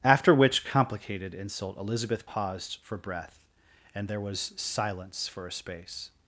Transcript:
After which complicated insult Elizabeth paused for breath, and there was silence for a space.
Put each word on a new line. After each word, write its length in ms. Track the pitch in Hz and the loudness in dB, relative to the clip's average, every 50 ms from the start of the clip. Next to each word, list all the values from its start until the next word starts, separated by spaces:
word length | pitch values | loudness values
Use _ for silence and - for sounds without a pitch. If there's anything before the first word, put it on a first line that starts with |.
| - | 10
After 300 | - 135 139 - 185 165 | 8 8 8 10 8 8
which 320 | 135 135 127 - - - | 8 8 6 6 0 -2
complicated 680 | - - 135 127 - - 101 - - 101 92 95 95 85 | 2 2 2 2 2 -2 -10 -8 -8 -8 -8 -8 -10 -10
insult 420 | 92 98 101 - - 101 95 - | -10 -10 -10 -8 -8 -8 -8 -8
Elizabeth 480 | - 98 104 117 113 117 107 117 104 - | -8 -6 -4 -2 -4 -2 -2 -4 -4 -4
paused 540 | - - 107 101 95 92 90 - - - - _ | -6 -4 -4 -2 -2 -4 -8 -10 -12 -14 -14 _
for 140 | - 110 | -10 -10
breath, 460 | 92 - 98 90 85 - - - _ _ _ _ _ _ _ _ _ _ _ _ | -10 -8 -8 -8 -8 -8 -12 -18 _ _ _ _ _ _ _ _ _ _ _ _
and 140 | 101 101 | -8 -6
there 140 | 101 104 104 | -4 -6 -6
was 320 | 104 101 98 92 - - - | -6 -6 -6 -6 -8 -8 -8
silence 720 | - - - - - 107 107 98 92 92 95 - - - | -8 -8 -4 -2 -2 -2 -2 -4 -8 -12 -12 -10 -10 -10
for 180 | - - 98 90 | -10 -10 -12 -12
a 60 | 90 | -10
space. 600 | - - - - 90 85 85 - - - - - _ _ _ | -12 -12 -10 -12 -12 -12 -14 -16 -16 -16 -16 -18 _ _ _